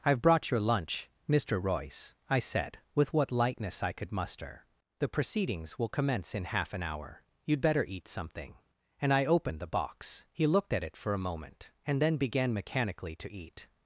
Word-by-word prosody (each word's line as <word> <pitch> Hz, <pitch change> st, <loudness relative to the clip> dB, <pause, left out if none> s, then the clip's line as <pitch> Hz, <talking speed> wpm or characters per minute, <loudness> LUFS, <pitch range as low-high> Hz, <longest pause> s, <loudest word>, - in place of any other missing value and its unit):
"I've 140 Hz, -5 st, +4 dB
brought 165 Hz, -1 st, +6 dB
your 120 Hz, -, +3 dB
lunch, 105 Hz, -5 st, 0 dB, 0.2 s
Mister 145 Hz, -9 st, +3 dB
Royce," 90 Hz, -1 st, -2 dB
I -, -, +4 dB
said, -, -, 0 dB, 0.2 s
with 145 Hz, -2 st, +3 dB
what 150 Hz, -4 st, +3 dB
lightness 120 Hz, -5 st, 0 dB
I -, -, 0 dB
could -, -, -9 dB
muster. -, -, -5 dB, 0.3 s
"The -, -, 0 dB
proceedings 95 Hz, -, -1 dB
will 115 Hz, -2 st, -1 dB
commence 130 Hz, -, 0 dB
in 100 Hz, -4 st, -3 dB
half -, -, -1 dB
an 90 Hz, -, -4 dB
hour 75 Hz, -4 st, -7 dB, 0.2 s
you'd 150 Hz, -3 st, +2 dB
better 155 Hz, -3 st, +4 dB
eat 95 Hz, -4 st, -10 dB
something," -, -, -5 dB, 0.4 s
and 140 Hz, -1 st, +3 dB
I 135 Hz, 0 st, +5 dB
opened 160 Hz, -, +2 dB
the 90 Hz, -, -7 dB
box. -, -, -2 dB
He 155 Hz, -, +2 dB
looked 195 Hz, +5 st, +3 dB
at 90 Hz, -, +1 dB
it 80 Hz, -, -8 dB
for 105 Hz, -, -2 dB
a 95 Hz, -2 st, -2 dB
moment, 80 Hz, -6 st, -9 dB, 0.2 s
and 145 Hz, -1 st, +1 dB
then 155 Hz, +1 st, +4 dB
began 130 Hz, -2 st, +1 dB
mechanically 100 Hz, -5 st, -3 dB
to 85 Hz, -, -9 dB
eat. 85 Hz, -5 st, -13 dB
120 Hz, 190 wpm, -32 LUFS, 90-145 Hz, 0.4 s, brought